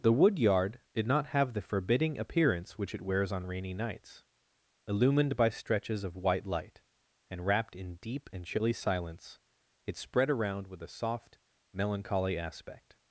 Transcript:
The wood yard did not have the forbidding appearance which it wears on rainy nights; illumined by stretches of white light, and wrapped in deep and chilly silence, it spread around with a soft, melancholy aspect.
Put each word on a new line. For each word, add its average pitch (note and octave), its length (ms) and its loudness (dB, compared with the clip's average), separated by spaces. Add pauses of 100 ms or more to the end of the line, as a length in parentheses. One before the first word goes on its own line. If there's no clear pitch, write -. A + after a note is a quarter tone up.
The A2+ 80 8
wood F3 280 6
yard G2 400 4 (160)
did A2 100 0
not C#3+ 220 0
have C#3 260 0
the G#2+ 80 -2
forbidding A#2 560 0
appearance A2 580 0
which G2+ 200 -4
it - 80 -8
wears F#2+ 280 0
on F2+ 140 -4
rainy F#2 300 -4
nights; - 500 -8 (640)
illumined C3 480 4
by A#2 140 4
stretches G#2+ 540 -2
of F2 120 -6
white F#2 320 0
light, F2+ 340 -6 (480)
and F2+ 160 -8
wrapped G2+ 300 0
in F2+ 220 -10
deep B2 360 -8
and F#2+ 100 -8
chilly A2 300 0
silence, F2 680 -4 (460)
it G2 100 -6
spread C3 360 0
around G2+ 340 -2
with F#2 160 -14
a - 60 -12
soft, - 500 -6 (340)
melancholy G2 640 0
aspect. - 600 -10 (160)